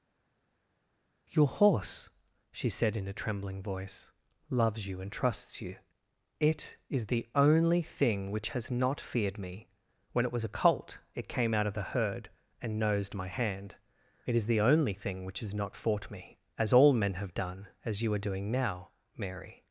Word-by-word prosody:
"Your 150 -2 +5
horse," 190 - +3 0.4
she - - -1
said 115 -1 +2
in 95 -2 -4
a 100 - -5
trembling 100 -2 -5
voice, 95 -1 -6 0.4
"loves 115 -4 +1
you 95 -1 -6
and 100 +2 -8
trusts 125 -5 -1
you." - - -8 0.6
"It 150 0 +1
is 125 -6 -1
the 115 -1 -1
only 165 +4 +6
thing 105 -10 0
which 110 +1 -3
has 120 0 -3
not 125 +3 +1
feared 105 -4 -2
me. 95 +1 -9 0.4
When 120 0 +2
it 120 - -2
was 120 -2 -1
a 110 - -2
colt - - +2
it - - -7
came 115 -2 0
out 105 -1 +2
of 105 - -2
the 100 -4 -5
herd - - -1 0.3
and 110 -2 -3
nosed 105 -2 +1
my 95 -2 -5
hand. 100 0 -3 0.5
It 120 - +1
is 110 -2 +1
the 115 -3 +3
only 135 0 +5
thing 95 -1 -6
which 95 - -3
has 105 -3 -4
not 105 -1 -4
fought 105 -3 -2
me, - - -13 0.2
as 110 +2 +2
all 140 +3 +10
men 100 -5 +1
have 95 -1 -7
done 95 +2 -5 0.2
as 110 0 -2
you 110 -2 +1
are 105 0 -2
doing 100 +2 -3
now, 110 -9 -2 0.3
Mary." 95 -1 -8
105 Hz, 180 wpm, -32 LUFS, 100-120 Hz, 0.6 s, all